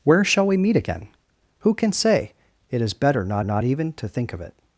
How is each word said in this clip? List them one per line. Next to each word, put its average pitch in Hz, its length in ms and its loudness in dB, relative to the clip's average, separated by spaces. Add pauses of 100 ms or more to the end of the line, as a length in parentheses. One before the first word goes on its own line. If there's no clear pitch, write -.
"Where 170 200 6
shall 196 240 2
we 196 100 2
meet 196 180 2
again?" 92 340 -2 (500)
"Who 220 140 2
can 220 180 0
say? 180 420 0 (360)
It 123 120 -2
is 107 120 -2
better 139 300 0
not 101 220 -2
not 104 220 -2
even 147 300 -2
to - 140 -10
think 120 260 -6
of 87 80 -12
it!" - 180 -16 (180)